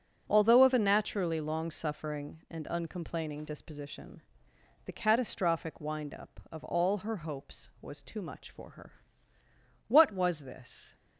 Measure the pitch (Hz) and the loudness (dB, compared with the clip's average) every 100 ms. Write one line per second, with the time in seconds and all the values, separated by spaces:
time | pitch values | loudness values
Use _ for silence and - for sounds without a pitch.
0 | _ _ - 214 208 240 262 254 202 208 | _ _ 2 4 8 8 8 6 4 2
1 | - 208 175 165 151 160 165 - 156 156 | 2 -2 0 0 0 -2 -2 -2 -4 -4
2 | 156 147 143 160 _ 165 - 170 170 180 | -4 -4 -6 -12 _ -8 -4 -4 -4 -6
3 | 165 165 156 147 151 151 - 147 143 - | -4 -4 -4 -6 -6 -8 -8 -10 -8 -10
4 | 139 170 _ _ - _ _ _ - - | -12 -16 _ _ -20 _ _ _ -12 -2
5 | 214 233 240 - 175 165 160 - 151 156 | 2 2 2 0 0 0 -4 -6 -4 -4
6 | 151 - - - - 160 - 170 180 202 | -6 -8 -12 -16 -12 -10 -2 0 2 0
7 | 208 208 156 139 - - - - - 143 | -2 -6 -6 -8 -8 -10 -10 -14 -12 -12
8 | - 214 170 - - - - - - - | -8 -8 -8 -10 -14 -12 -14 -12 -18 -20
9 | _ _ _ _ _ _ _ _ _ 254 | _ _ _ _ _ _ _ _ _ 6
10 | 320 190 180 156 135 - 120 - - - | 6 4 0 0 -8 -12 -12 -14 -14 -20
11 | _ | _